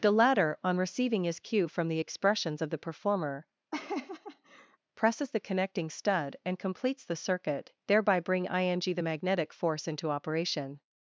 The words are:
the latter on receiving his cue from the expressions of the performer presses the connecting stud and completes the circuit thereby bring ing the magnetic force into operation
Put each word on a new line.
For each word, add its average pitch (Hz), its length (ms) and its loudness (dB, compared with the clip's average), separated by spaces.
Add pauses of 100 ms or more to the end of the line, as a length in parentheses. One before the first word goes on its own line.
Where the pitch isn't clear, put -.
the 208 100 6
latter 214 520 4
on 180 160 2
receiving 208 460 0
his 170 140 -2
cue 202 280 0
from 165 200 -2
the 160 120 0
expressions 165 640 0
of 156 80 -2
the 156 80 -4
performer 160 680 -2 (1500)
presses 226 340 0
the 214 100 -2
connecting 185 520 -2
stud 165 520 -2
and 185 140 -2
completes 254 480 -4
the 170 100 -2
circuit 160 560 -4 (140)
thereby 202 340 4
bring 180 280 0
ing 180 320 0
the 180 240 -2
magnetic 165 500 -2
force 160 380 -2
into 156 200 -4
operation 147 680 -2 (220)